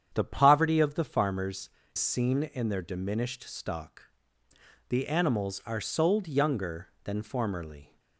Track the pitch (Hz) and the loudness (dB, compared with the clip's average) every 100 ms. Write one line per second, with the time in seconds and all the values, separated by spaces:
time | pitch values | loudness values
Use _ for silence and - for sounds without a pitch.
0 | _ - - - 139 147 156 160 151 143 | _ -4 -4 4 6 6 4 4 2 0
1 | 156 - 101 95 95 95 - _ _ - | -2 0 2 0 -2 -6 -14 _ _ -6
2 | - - 123 135 151 131 113 98 85 90 | -4 0 0 0 -2 -2 -2 -2 -2 -4
3 | 95 107 123 - - - - 82 78 - | -2 -2 -4 -6 -12 -10 -6 -6 -8 -20
4 | - _ _ _ _ _ - - _ 123 | -20 _ _ _ _ _ -20 -20 _ -2
5 | 131 160 175 110 98 - - 113 - - | 0 0 2 2 -2 -6 -6 -6 -4 0
6 | 165 208 175 139 151 120 92 82 - _ | 2 2 0 0 2 0 -4 -6 -12 _
7 | - 104 - 127 110 92 78 73 71 _ | -6 -4 -4 -2 -2 -2 -6 -12 -18 _
8 | _ | _